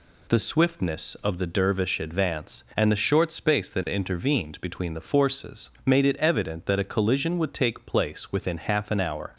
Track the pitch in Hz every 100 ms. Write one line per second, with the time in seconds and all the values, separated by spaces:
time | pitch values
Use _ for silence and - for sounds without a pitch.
0 | _ _ - 117 - 151 170 - 87 78
1 | - - 104 90 87 98 95 95 92 -
2 | 80 87 92 80 - - - - 107 104
3 | - 151 165 - - 135 90 98 85 98
4 | 92 87 123 139 78 80 90 - 87 80
5 | - 143 139 - 82 - - - - 135
6 | 139 - 156 139 82 82 - 98 95 -
7 | 104 135 156 175 160 - 123 - - 113
8 | 78 78 - 98 - 85 - 104 101 104
9 | 85 76 78